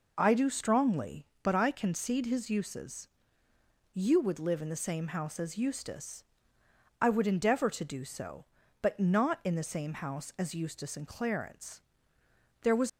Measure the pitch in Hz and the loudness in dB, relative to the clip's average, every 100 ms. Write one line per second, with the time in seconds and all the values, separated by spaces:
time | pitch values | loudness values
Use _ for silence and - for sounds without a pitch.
0 | _ - 190 233 269 - - 226 277 165 | _ 2 6 6 4 0 4 4 4 2
1 | 98 147 - _ - 185 247 - 196 170 | -2 -10 -16 _ 0 4 2 0 -2 -2
2 | - 254 233 254 214 208 - - 85 - | -2 -2 0 -2 0 -2 -2 -8 -10 -12
3 | - _ _ _ _ _ _ _ _ 190 | -16 _ _ _ _ _ _ _ _ -2
4 | 196 339 240 151 160 165 156 160 - 165 | 4 4 4 -2 -2 -2 -2 -4 -4 -4
5 | 160 165 151 - 170 208 262 262 - - | -4 -4 -6 -6 -6 -2 -2 -4 -8 -10
6 | - - _ _ _ _ _ _ _ _ | -12 -16 _ _ _ _ _ _ _ _
7 | 240 220 208 185 208 262 233 - 151 135 | 2 4 4 4 4 4 2 0 -6 -6
8 | 131 - 90 71 - _ _ _ 202 - | -8 -10 -10 -10 -18 _ _ _ 0 2
9 | 185 202 269 339 185 165 156 165 147 151 | 4 4 4 0 -2 -2 -2 -6 -6 -6
10 | 151 143 - - 180 165 160 - 143 147 | -6 -8 -8 -6 -4 -4 -6 -6 -10 -10
11 | 151 - 233 190 101 - - - _ _ | -12 -4 -2 -2 -6 -14 -18 -18 _ _
12 | _ _ _ _ _ _ 226 226 254 | _ _ _ _ _ _ 2 2 2